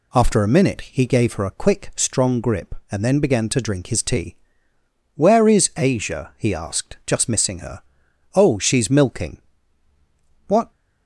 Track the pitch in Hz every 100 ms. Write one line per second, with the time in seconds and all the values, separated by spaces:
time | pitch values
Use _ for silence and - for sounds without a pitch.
0 | _ 127 120 113 101 151 165 - - -
1 | 127 127 120 - 95 - 196 - - -
2 | - - 127 123 120 101 - - _ 101
3 | 113 143 143 123 110 135 113 92 - 113
4 | - 117 80 _ _ _ _ _ _ _
5 | _ - 160 226 220 208 - - 131 117
6 | - 78 - _ 110 82 82 - - -
7 | - 127 - 101 - 87 64 64 _ _
8 | _ _ _ 190 196 104 - 131 110 139
9 | 135 - 85 - _ _ _ _ _ _
10 | _ _ _ _ - 208 - _ _ _